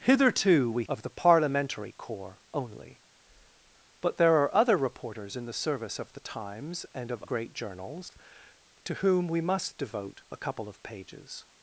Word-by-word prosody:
Hitherto 200 - +6
we 115 0 -1
of 110 - -4
the - - -7
Parliamentary 145 - +3
corps 95 -3 -10 0.2
only. 125 -7 -8 1.0
But - - -1
there 165 -1 +7
are 145 +3 +3
other 220 -2 +6
reporters 115 -6 -5
in 120 -1 -7
the 115 - -9
service - - -3
of - - -9
the - - -13
Times 110 - -8
and 125 -2 -8
of 120 -3 -6
great 115 -1 -5
journals, 105 - -9 0.8
to - - -3
whom 185 -2 +3
we 165 0 -1
must 185 +2 -1
devote 105 -8 -7
a - - -10
couple 110 - -6
of 105 -1 -15
pages. 100 -4 -13
130 Hz, 160 wpm, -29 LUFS, 110-170 Hz, 1.0 s, there